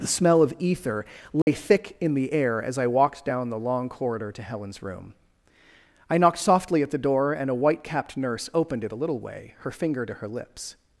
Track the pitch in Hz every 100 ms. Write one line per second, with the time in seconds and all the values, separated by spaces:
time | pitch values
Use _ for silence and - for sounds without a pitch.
0 | - - 170 165 147 - 180 180 127 110
1 | - - - 151 156 147 - 196 - -
2 | 165 139 131 151 127 113 113 131 123 123
3 | 139 - - 127 120 113 120 127 123 -
4 | 127 113 104 104 98 110 101 - 98 92
5 | 95 - _ _ _ _ _ _ _ _
6 | _ 165 175 - - 185 - 165 143 147
7 | 139 135 143 151 135 123 147 156 - 151
8 | - - 131 113 - 165 160 123 107 113
9 | 160 127 104 101 110 - 131 - 160 131
10 | 110 104 104 117 - - - - _ _